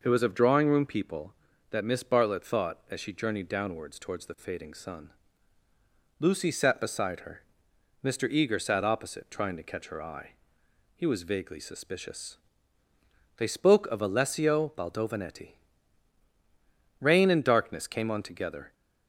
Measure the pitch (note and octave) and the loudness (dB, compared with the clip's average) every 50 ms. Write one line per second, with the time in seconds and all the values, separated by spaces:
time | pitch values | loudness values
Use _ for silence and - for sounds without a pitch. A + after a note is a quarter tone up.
0 | - B2 B2 B2 B2 A2 F#2 - A#2+ B2 C#3 D3 D3+ D3 D3 D3 C#3+ - - G#2+ | 4 4 4 4 4 2 4 4 4 6 6 6 4 4 4 2 2 0 -4 -6
1 | F#2+ - E2 D#2 D#2 - _ _ _ _ _ _ _ _ - A2 G2+ A2+ B2+ B2 | -4 -4 -8 -10 -10 -12 _ _ _ _ _ _ _ _ -6 -4 -2 -2 -2 -2
2 | - _ B2 A#2+ A#2 G#2 G2 F2 - - - A2 F#2 E2 - _ _ - - F2 | 0 _ 4 4 4 4 0 -6 -4 -2 -2 0 0 -2 -6 _ _ -12 -10 -10
3 | - - F#2 - - A2 G#2+ G2+ F2+ - G#2 G2 G2+ G2 F2 D#2+ D2+ D2 - - | -8 -10 -8 -4 -4 -4 -4 -4 -4 -4 -4 -4 -4 -4 -6 -8 -12 -14 -14 -12
4 | - - F2+ E2+ - - E2 - - - F#2 E2 D#2+ D2+ - - - F#2+ F2+ D#2 | -8 -8 -8 -8 -8 -14 -16 -12 -10 -8 -8 -8 -10 -14 -16 -14 -12 -12 -12 -12
5 | - - _ _ _ _ _ _ _ _ _ _ _ _ _ _ _ _ _ _ | -14 -18 _ _ _ _ _ _ _ _ _ _ _ _ _ _ _ _ _ _
6 | _ _ _ _ C#3+ F3+ G3 F#3+ - E3+ - - - C3+ A#2+ - A2 G2+ - - | _ _ _ _ 2 2 2 2 0 -2 0 2 2 2 2 2 -2 -4 -2 -2
7 | G#2 F#2 F2 - - - D#2+ - _ _ _ _ _ _ _ _ _ _ _ _ | -2 -4 -4 -8 -12 -16 -16 -16 _ _ _ _ _ _ _ _ _ _ _ _
8 | - C3+ B2+ - C3+ - C3+ D3+ D#3 A2+ A2 F2+ - - G#2 G2 F#2+ G#2+ A2+ - | -4 -4 -2 -2 -4 0 2 2 2 2 0 -2 0 0 0 2 2 2 0 0
9 | - - - - - _ - - G#2 G2 F2+ D#2+ D#2 - - E2+ - - D#2 D#2 | -4 -12 -12 -14 -14 _ -6 -4 -4 -4 -4 -8 -10 -10 -10 -10 -10 -10 -10 -10
10 | D#2 E2 D2+ C#2 - - _ _ _ _ _ _ _ _ _ _ _ _ _ _ | -10 -10 -10 -12 -14 -16 _ _ _ _ _ _ _ _ _ _ _ _ _ _
11 | F3 D#3+ B2 F#2 F2 E2+ G2+ F#2+ F2+ - - D2+ - - - - - _ F#2 F2 | 0 0 0 -2 -2 -2 -4 -4 -4 -8 -12 -14 -14 -14 -14 -16 -10 _ -10 -10
12 | - - - - - - - _ _ _ _ _ _ _ _ _ _ _ _ _ | -10 -12 -12 -12 -14 -16 -16 _ _ _ _ _ _ _ _ _ _ _ _ _
13 | _ _ _ _ _ _ _ - A#2 G#2+ - - - F#3 G#3 G#3 G#3 - A#2 G2+ | _ _ _ _ _ _ _ -4 -4 -4 -4 4 8 8 8 8 6 -2 -2 -2
14 | G#2+ G2 F#2+ A#2+ C3+ - - - D#3 D3+ D3+ D3+ D#3 C#3+ - - F2 F2 - A2 | -2 0 2 2 0 0 0 0 2 2 2 2 0 -2 -4 -6 -8 -6 -2 -4
15 | A2 A2 A#2+ G#2 F#2+ E2 - - - - _ _ _ _ _ _ _ _ _ _ | -2 -2 -2 -6 -6 -8 -10 -14 -18 -18 _ _ _ _ _ _ _ _ _ _
16 | _ _ _ _ _ _ _ _ _ _ _ _ _ _ _ _ _ _ _ _ | _ _ _ _ _ _ _ _ _ _ _ _ _ _ _ _ _ _ _ _
17 | C3 C#3+ E3 F#3 F#3+ F#3+ F3+ D#3+ B2 B2+ A#2+ A2+ - - F2 D2+ - - - A#2 | 4 6 6 6 6 6 4 4 6 6 6 6 4 0 -10 -10 -10 -6 -4 -4
18 | A2 A2+ A2 G#2 G2 - F2 - F#2+ E2+ D2+ D2 - - _ _ _ _ _ _ | -2 -2 -2 -4 -6 -8 -6 -6 -6 -6 -6 -10 -14 -16 _ _ _ _ _ _
19 | _ | _